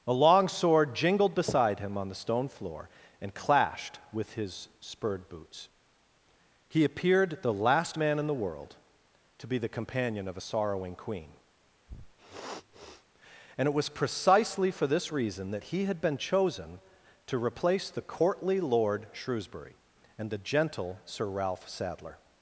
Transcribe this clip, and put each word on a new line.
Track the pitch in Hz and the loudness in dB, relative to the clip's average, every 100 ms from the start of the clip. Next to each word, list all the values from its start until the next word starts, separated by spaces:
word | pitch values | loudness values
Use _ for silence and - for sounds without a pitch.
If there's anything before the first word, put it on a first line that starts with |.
| - | 0
A | |
long | 127 151 190 190 | 6 8 8 4
sword | - 175 160 151 | 0 4 6 4
jingled | 107 165 196 202 | 2 2 4 4
beside | 170 - 143 113 101 | 2 2 4 4 2
him | 101 101 | -4 -4
on | 98 | -4
the | |
stone | 92 - 117 135 | -6 -2 0 -2
floor | - 92 76 - - - _ | -6 -10 -10 -14 -20 -20 _
and | 101 | -12
clashed | - - 143 95 - - - - | -6 4 4 4 -2 -12 -14 -8
with | 110 104 | -6 -6
his | - 101 - - _ | -6 -6 -8 -16 _
spurred | - - 113 95 90 | -18 -4 -4 -4 -8
boots. | 85 78 - - _ _ _ _ _ _ _ _ _ _ | -16 -16 -18 -20 _ _ _ _ _ _ _ _ _ _
He | 160 | 2
appeared | 143 - 180 185 190 151 | 2 2 2 4 2 0
the | 123 | -2
last | 101 113 147 170 160 | 2 4 4 2 -2
man | 151 151 | 0 0
in | 151 | 0
the | |
world | 139 95 76 67 - _ _ _ _ _ _ | -2 -4 -6 -12 -18 _ _ _ _ _ _
to | 117 | -4
be | 127 | -2
the | 110 | -2
companion | - 107 131 123 107 95 | -4 -4 -2 -2 -2 -6
of | 90 | -8
a | |
sorrowing | - 113 104 98 92 | -4 -2 0 -2 -6
Queen; | 87 - 98 76 - _ _ _ _ _ - - _ - - - - _ - - - _ _ - - - - | -8 -8 -8 -10 -20 _ _ _ _ _ -16 -16 _ -20 -14 -12 -12 _ -20 -20 -20 _ _ -20 -20 -14 0
and | 135 | 2
it | |
was | 147 143 | 2 -2
precisely | - 139 - - 196 226 - 185 | -2 -4 2 6 6 4 0 -2
for | - 139 | 0 0
this | 156 - | 0 0
reason | 151 110 90 95 | -2 -2 -4 -6
that | 104 - | -6 -6
he | 175 196 | -4 -2
had | 170 | -2
been | 165 139 | -2 -2
chosen | - 190 185 - 80 90 - _ _ _ - | 0 2 2 -2 -12 -16 -20 _ _ _ -6
to | 127 | -2
replace | 117 - 175 190 - | -2 0 0 0 -2
the | - | -8
courtly | - - 170 185 175 190 | -10 2 2 2 0 0
lord | 160 117 107 104 104 | 2 4 4 0 -4
Shrewsbury | - - 117 92 82 71 - _ _ _ - | -12 -4 -4 -6 -12 -14 -20 _ _ _ -10
and | 107 | -6
the | 104 | -6
gentle | 95 143 160 - 90 92 - | -2 0 0 -2 -6 -8 -14
Sir | - 107 | -6 -4
Ralph | 98 95 90 - | -2 -2 -4 -10
Sadler. | - 95 85 80 - _ _ | -8 -6 -6 -14 -16 _ _